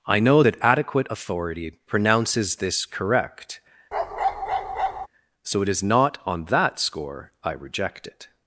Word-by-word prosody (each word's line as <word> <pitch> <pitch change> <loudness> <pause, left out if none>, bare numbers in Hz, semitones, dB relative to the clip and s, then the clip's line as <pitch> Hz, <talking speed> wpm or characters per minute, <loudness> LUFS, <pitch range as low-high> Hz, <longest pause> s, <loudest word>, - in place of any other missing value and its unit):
I 105 0 +3
know 135 +7 +7
that 150 - +6
adequate 130 +2 +3
authority 85 -6 -6 0.2
pronounces 110 -1 +2
this 95 -1 -1
correct, 450 0 -3 1.8
so 100 - -1
it 100 - -1
is 95 -1 0
not 125 +8 +3
on 90 -3 -4
that - - +2
score 70 -1 -4
I - - -3
reject - - -7
it. - - -16
105 Hz, 130 wpm, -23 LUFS, 90-125 Hz, 1.8 s, know